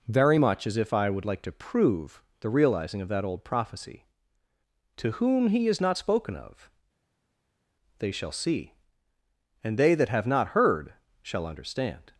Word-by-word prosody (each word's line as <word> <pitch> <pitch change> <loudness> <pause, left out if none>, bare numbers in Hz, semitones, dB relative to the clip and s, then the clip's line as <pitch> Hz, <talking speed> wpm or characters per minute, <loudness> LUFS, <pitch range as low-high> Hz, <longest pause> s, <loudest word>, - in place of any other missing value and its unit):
"Very 135 +6 +6
much 140 -6 +3
as 110 +1 -3
if 110 0 -1
I 100 -1 +2
would 95 +1 -4
like 100 -4 -4
to - - -8
prove 75 -4 -1 0.2
the 110 - -5
realizing 105 - +2
of 95 - -8
that 100 -1 -2
old 90 -2 -7
prophecy - - -6 0.9
'To 115 - -2
whom 245 - +2
he 230 +2 +2
is 215 -3 +1
not 185 0 +1
spoken 215 +5 -1
of, - - -19 1.3
they - - -3
shall - - -6
see; - - -3 0.9
and 110 -1 -4
they 155 +5 +6
that 155 - +2
have 115 0 -1
not 135 +1 +2
heard - - +3 0.3
shall 80 - -5
understand.'" 80 -2 -6
115 Hz, 160 wpm, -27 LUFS, -, 1.3 s, Very